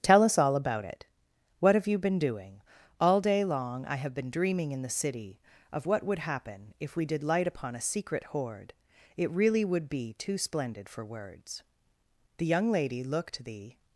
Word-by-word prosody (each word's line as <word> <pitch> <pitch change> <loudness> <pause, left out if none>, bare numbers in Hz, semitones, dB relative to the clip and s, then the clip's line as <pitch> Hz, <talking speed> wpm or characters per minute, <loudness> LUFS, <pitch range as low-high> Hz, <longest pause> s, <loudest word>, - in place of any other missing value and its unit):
"Tell 195 +2 +10
us 220 -1 +5
all 140 0 +5
about 115 -6 -1
it. 95 - -13 0.5
What 195 +3 +8
have 215 -2 +2
you 210 0 +1
been 190 0 +1
doing? 100 - -3 0.4
All 185 +4 +7
day 200 0 +3
long 130 -7 -3
I 145 - -3
have 135 -1 -6
been 130 -3 -6
dreaming 175 -1 0
in 130 -1 -6
the 130 - -7
City 115 -6 -3 0.3
of 150 +4 -5
what 215 +2 +2
would 200 -2 -1
happen 105 - -7
if 150 -2 -9
we 165 -2 -1
did 155 -1 -3
light 165 +4 +2
upon 135 -8 -6
a 120 - -10
secret 205 - -2
hoard. 120 -9 -7 0.4
It 170 -2 -1
really 215 +4 +4
would 175 -6 -1
be 120 -6 -6
too 195 - -5
splendid 125 - -4
for 115 - -11
words." 105 -4 -12 0.7
The 165 - -2
young 175 +7 +3
lady 135 - 0
looked 150 0 -4
the 110 0 -14
145 Hz, 195 wpm, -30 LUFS, 120-185 Hz, 0.7 s, Tell